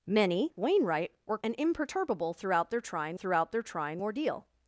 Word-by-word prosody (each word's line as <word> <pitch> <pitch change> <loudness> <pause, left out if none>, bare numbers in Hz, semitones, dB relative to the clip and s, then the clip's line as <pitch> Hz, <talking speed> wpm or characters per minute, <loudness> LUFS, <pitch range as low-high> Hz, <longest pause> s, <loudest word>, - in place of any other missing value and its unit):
Many, 210 - +3
Wainwright, 305 - +3
were 215 +1 -2
and 225 +1 0
imperturbable 300 - 0
throughout 170 +1 +1
their 235 +1 0
trying 165 -1 -4
throughout 180 -2 +1
their 230 +1 0
trying 160 0 -5
ordeal. 220 +9 -2
200 Hz, 155 wpm, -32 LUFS, 170-255 Hz, -, Many